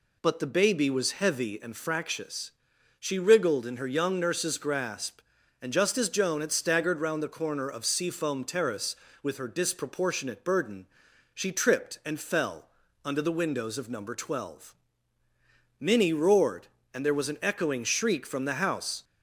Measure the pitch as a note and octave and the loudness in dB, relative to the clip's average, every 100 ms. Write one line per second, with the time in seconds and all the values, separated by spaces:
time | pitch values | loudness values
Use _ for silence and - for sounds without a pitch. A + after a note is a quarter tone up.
0 | _ _ E3+ D#3 D3 E3+ G#3+ E3+ C#3+ C3 | _ _ 0 0 -2 4 4 4 2 2
1 | B2 - G3 C3 A#2 G#2 A#2+ A2 - D#3+ | -2 0 0 2 -4 -6 -10 -8 -4 -4
2 | D#3+ - - - - _ _ _ _ _ | -4 -8 -8 -10 -10 _ _ _ _ _
3 | - F#3+ F3+ A3 F3 C#3+ A#2+ B2 C3 C#3+ | -4 0 8 8 8 2 0 -6 -4 0
4 | F3+ F#3 F3 D#3+ E3 C3 D3 C#3 A#2+ G#2 | 0 0 0 0 -2 -4 -2 -2 -4 -8
5 | - _ _ _ _ _ B2+ D3+ G3+ C4 | -10 _ _ _ _ _ -2 2 2 2
6 | G#3 G3 F#3+ D3+ D#3 - - E3 E3+ E3 | 0 2 0 0 -2 -2 2 2 2 0
7 | D#3+ D#3 D3+ - D#3+ D3 C3+ A#2 - - | -2 -2 -6 -4 -4 -2 -4 -4 -2 -2
8 | F3+ - D#3 C#3 B2 F3+ D3+ G#2 - - | -2 -2 -2 -2 -4 -2 -2 -2 -6 -8
9 | - - C#3+ C3+ B2 E3 F3+ - C3 - | -16 -6 -6 -6 -6 -2 -2 -2 -8 -2
10 | F#3 - C3+ G#2 - F#3 A#2 G2 F#2 _ | -2 -2 -6 -6 0 0 0 -10 -16 _
11 | _ _ _ - F#3+ - - - - - | _ _ _ -6 -4 0 4 2 0 -12
12 | D3+ D3+ - E3+ A#2 D#2+ - _ _ _ | -8 -8 -2 0 0 -6 -18 _ _ _
13 | C#3+ C#3+ D#3 E3 E3 B2 A2 A2 A#2 A#2 | -4 -2 -2 0 -2 -2 -4 -6 -8 -8
14 | G2+ - - C#3+ F#2 D2 - _ _ _ | -8 -10 -6 -6 -6 -12 -20 _ _ _
15 | _ _ _ _ _ _ _ _ D3 A#3+ | _ _ _ _ _ _ _ _ 2 4
16 | F3+ D#3 E3+ G#3 C#3 F2 - _ _ B2+ | 4 4 6 6 6 0 -14 _ _ -2
17 | C#3+ C#3+ C3+ D3 F#3+ G3+ D#3+ C3 A2+ - | 0 2 0 -2 -2 0 -2 -2 -2 0
18 | A3+ D#3 - C3+ C3+ C3+ F#3 G#2+ - - | 0 0 -2 -4 -2 0 0 -2 -6 -8
19 | _ _ | _ _